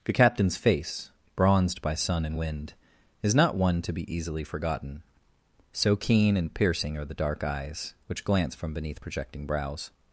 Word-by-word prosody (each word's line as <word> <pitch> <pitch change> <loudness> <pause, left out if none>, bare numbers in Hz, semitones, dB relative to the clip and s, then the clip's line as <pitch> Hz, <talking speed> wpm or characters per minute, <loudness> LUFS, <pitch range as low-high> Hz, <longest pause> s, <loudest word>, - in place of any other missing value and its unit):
The - - 0
captain's 105 -8 +5
face, - - 0 0.2
bronzed 95 -1 +4
by 75 - -1
sun 85 0 0
and 80 +1 -4
wind, 75 -2 -5 0.5
is 105 - +3
not 155 -3 +6
one 90 -2 +2
to - - -4
be - - -6
easily 80 -2 -4
forgotten, 70 0 -5 0.7
so 105 - +4
keen 105 -1 +4
and 80 -3 -3
piercing 75 +1 +1
are 75 - -6
the 75 - -10
dark 75 -2 -3
eyes 75 +2 -5
which - - -6
glance 90 -8 +1
from 80 -2 -7
beneath 75 -1 -7
projecting 75 - -8
brows. 75 -1 -4
80 Hz, 170 wpm, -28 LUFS, 75-95 Hz, 0.7 s, not